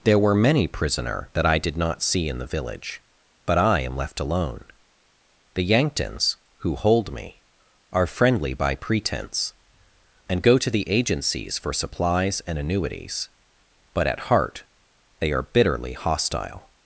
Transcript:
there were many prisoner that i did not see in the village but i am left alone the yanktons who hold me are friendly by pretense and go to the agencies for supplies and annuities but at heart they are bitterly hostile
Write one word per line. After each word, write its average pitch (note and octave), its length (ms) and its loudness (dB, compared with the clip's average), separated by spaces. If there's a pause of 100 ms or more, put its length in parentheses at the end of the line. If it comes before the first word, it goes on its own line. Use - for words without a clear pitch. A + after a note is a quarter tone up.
there G#2 140 6
were G2+ 160 6
many A2 340 4
prisoner - 640 -4
that D#2+ 120 0
i D#2+ 140 4
did D#2 180 -4
not E2 240 -2
see E2+ 260 0
in B1+ 120 -4
the B1+ 80 -8
village B1 560 -8 (420)
but E2+ 140 4
i F#2+ 220 4
am B1+ 140 -6
left C2+ 240 -6
alone D2+ 440 -2 (920)
the F#2 100 -2
yanktons A2 760 0 (200)
who D#2 180 -2
hold A2 380 2
me F2 300 -14 (500)
are F#2 140 2
friendly E2+ 480 2
by C#2 180 0
pretense - 800 -4 (760)
and F2+ 140 -2
go A#2+ 160 6
to B2 140 0
the G#2 180 -2
agencies D#2+ 680 -2
for D2 140 -6
supplies F2+ 760 -2
and E2 100 -4
annuities D#2 720 -4 (640)
but E2 140 2
at B1+ 140 -2
heart - 420 0 (560)
they D#2+ 120 0
are C2 120 0
bitterly C2 500 2
hostile - 800 -4 (140)